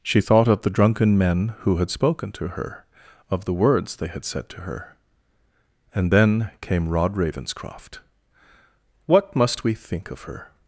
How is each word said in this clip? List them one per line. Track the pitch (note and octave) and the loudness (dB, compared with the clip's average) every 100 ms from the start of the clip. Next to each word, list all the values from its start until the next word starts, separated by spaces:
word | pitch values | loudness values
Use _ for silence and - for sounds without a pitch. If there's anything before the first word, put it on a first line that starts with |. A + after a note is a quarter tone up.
She | - G#2+ | 0 0
thought | - A2 A2+ | 4 4 4
of | G2+ | 2
the | G#2 | 0
drunken | F#2+ G#2 A2 A2 G2+ | 2 2 4 4 4
men | F#2 F2 A2 - | 2 2 -2 -2
who | G2+ F2 | -2 0
had | F2 | -2
spoken | - C#3+ E3 G2+ | 0 -2 -2 -10
to | - D#2 | -8 -10
her, | - - - _ _ - _ _ | -6 -10 -10 _ _ -20 _ _
of | F#2 | -6
the | F#2+ | -4
words | F2+ A#2+ A#2 F2 | 2 2 2 -2
they | - E2+ | -8 -8
had | - | -8
said | - - - | -8 -10 -10
to | - | -14
her, | F2+ A#1+ - _ _ _ _ _ _ _ _ _ _ | -10 -12 -12 _ _ _ _ _ _ _ _ _ _
and | - F2+ | -4 4
then | G2 G#2+ G#2+ A2 _ | 6 6 2 -4 _
came | - F2+ E2 | -4 -2 0
Rod | E2 F2+ G2+ | 0 0 -2
Ravenscroft. | E2 - D2 - - - - - _ _ _ _ _ _ _ _ _ _ - | -4 -4 -12 -12 -12 -14 -20 -20 _ _ _ _ _ _ _ _ _ _ 2
What | F#3 G3 | 2 2
must | C3+ B2 - | 0 0 0
we | A#2 | -4
think | A2 - E2+ - | -4 -6 -8 -8
of | - | -14
her? | - - - _ | -14 -14 -16 _